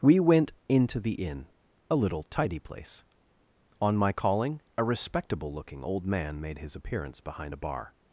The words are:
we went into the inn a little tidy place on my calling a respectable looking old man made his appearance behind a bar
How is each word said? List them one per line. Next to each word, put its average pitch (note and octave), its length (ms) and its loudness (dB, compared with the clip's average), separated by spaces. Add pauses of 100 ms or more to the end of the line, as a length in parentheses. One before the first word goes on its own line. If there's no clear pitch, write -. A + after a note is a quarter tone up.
we D#3 160 10
went E3 320 6 (160)
into C3 320 4
the G#2 140 -2
inn D2 320 -6 (420)
a E3 80 2
little F2 280 0
tidy G2+ 340 -2
place - 460 -14 (760)
on G#2 160 2
my G2+ 160 2
calling A2+ 500 -2 (140)
a A#2 80 0
respectable A2+ 720 -4
looking D2 300 -10
old F#2 240 -4
man D#2 340 -2
made D#2 160 -8
his D2+ 180 -10
appearance D2+ 460 -8
behind D2 320 -10
a C#2+ 60 -10
bar C#2 380 -8 (180)